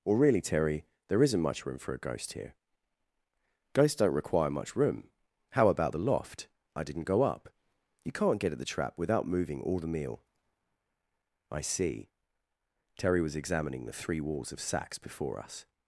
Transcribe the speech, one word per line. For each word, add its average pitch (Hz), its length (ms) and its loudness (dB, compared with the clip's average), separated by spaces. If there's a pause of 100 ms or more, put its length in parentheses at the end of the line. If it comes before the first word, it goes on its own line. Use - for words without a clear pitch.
"Or, 104 120 4
really, 127 240 6
Terry; 78 440 0 (220)
there 107 160 4
isn't 110 180 2
much 71 240 -2
room 67 120 -6
for - 160 -8
a 64 60 -8
ghost - 340 -8
here." - 220 -10 (1160)
"Ghosts 147 240 6
don't 95 160 4
require 76 360 2
much 71 260 -4
room; 104 340 0 (420)
how 120 160 6
about 82 260 2
the 78 80 -4
loft?" - 500 -2 (260)
"I 78 80 -4
didn't 76 200 -6
go 98 200 2
up 82 260 -2 (600)
you - 20 -6
can't 151 280 2
get 87 140 0
at 58 60 -8
the 64 60 -6
trap - 320 -4
without 87 300 0
moving 80 340 -2
all 92 180 -2
the 80 80 -6
meal." 73 360 -4 (1300)
"I 73 100 -4
see!" 69 480 -4 (880)
Terry 90 240 4
was 78 140 -2
examining 73 500 -2
the 55 80 -10
three - 260 -2
walls 73 320 -4
of - 80 -10
sacks - 380 -4
before 60 420 -6
us. - 280 -14 (200)